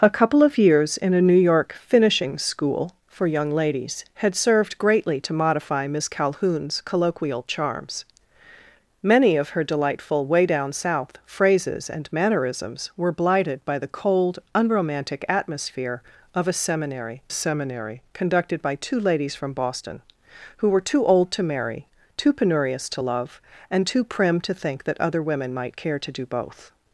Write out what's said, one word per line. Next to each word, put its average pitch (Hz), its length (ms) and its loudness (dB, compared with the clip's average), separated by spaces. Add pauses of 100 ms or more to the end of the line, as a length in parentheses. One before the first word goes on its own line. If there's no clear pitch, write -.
A 208 60 6
couple 247 320 4
of 294 160 4
years 151 400 6
in 190 160 0
a 180 80 4
New 180 160 6
York 170 380 4
"finishing 208 640 2
school" - 560 -4 (100)
for - 220 -4
young 151 260 0
ladies 147 500 -2 (120)
had 202 180 0
served 220 460 2
greatly 202 420 2
to - 120 -6
modify 156 540 0
Miss 147 200 -4
Calhoun's 151 720 -2
colloquial 170 640 -2
charms. - 640 -6 (960)
Many 214 340 6
of 143 120 -2
her 165 140 -2
delightful 143 600 -2
"way 170 220 4
down 143 260 -2
south" 151 500 -6
phrases - 640 0
and - 240 -10
mannerisms 139 880 -2
were 175 140 0
blighted 170 520 0
by 143 140 -4
the 139 100 -6
cold, 185 520 0 (160)
unromantic 170 720 -2
atmosphere 135 720 -4 (320)
of 175 140 0
a 180 60 -2
seminary 135 760 -6
seminary 127 720 -4 (120)
conducted 175 460 0
by 143 140 -4
two 240 260 -4
ladies 156 360 0
from 139 180 -8
Boston 127 480 -6 (560)
who 214 120 2
were 190 120 2
too 269 240 0
old 180 240 4
to - 140 -4
marry, 127 440 -4 (300)
too 285 160 2
penurious 147 560 0
to 131 140 -6
love 123 400 -4 (280)
and 190 160 2
too 247 200 0
prim 175 340 0
to 185 140 -6
think 139 320 -6
that 151 160 -4
other 165 200 0
women 139 320 -4
might 127 220 -6
care 151 240 -4
to 143 120 -10
do 131 140 -8
both. - 460 -8 (220)